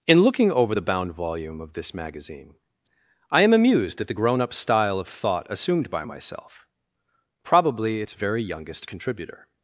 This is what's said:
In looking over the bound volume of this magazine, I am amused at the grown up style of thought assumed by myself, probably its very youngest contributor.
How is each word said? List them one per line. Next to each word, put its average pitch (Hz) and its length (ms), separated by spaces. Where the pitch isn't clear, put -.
In 170 160
looking 226 280
over 120 220
the 104 100
bound 92 300
volume 82 500
of 80 120
this - 200
magazine, 76 640
I 165 100
am 220 100
amused 220 480
at 107 60
the - 80
grown 123 300
up 117 100
style 104 460
of 92 100
thought 92 400
assumed 165 400
by 80 160
myself, - 600
probably 113 600
its 107 140
very 107 280
youngest 80 460
contributor. 98 580